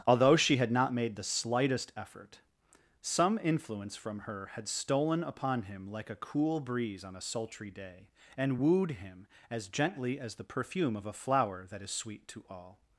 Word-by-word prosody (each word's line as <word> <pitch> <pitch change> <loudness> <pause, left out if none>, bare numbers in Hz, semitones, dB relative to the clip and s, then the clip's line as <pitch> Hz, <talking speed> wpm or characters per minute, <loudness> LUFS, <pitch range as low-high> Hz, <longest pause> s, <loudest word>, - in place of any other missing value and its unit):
Although 130 +4 +9
she 150 -3 +6
had 120 -2 +2
not 125 +1 +4
made 115 -3 -1
the 105 - -9
slightest 125 +5 +1
effort, - - -14 0.6
some 185 +7 +3
influence 110 - -2
from 105 -1 -8
her 100 -2 -9
had 115 -3 -10
stolen 155 +10 +1
upon 130 -6 -2
him 95 0 -12
like 110 +1 -9
a 115 - -7
cool 155 +7 0
breeze 120 -8 -4
on 95 -1 -13
a 90 - -14
sultry 110 -2 -6
day, 95 +1 -15 0.3
and 130 -1 0
wooed 175 +5 +4
him 95 -6 -13 0.2
as 115 -4 -6
gently 135 - -1
as 115 -4 -8
the - - -12
perfume 130 0 -2
of 100 0 -9
a 105 - -7
flower 110 -9 +1
that 100 +1 -12
is 100 -1 -9
sweet 105 +1 -6
to 110 - -13
all. 90 -1 -16
115 Hz, 185 wpm, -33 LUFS, 100-135 Hz, 0.6 s, Although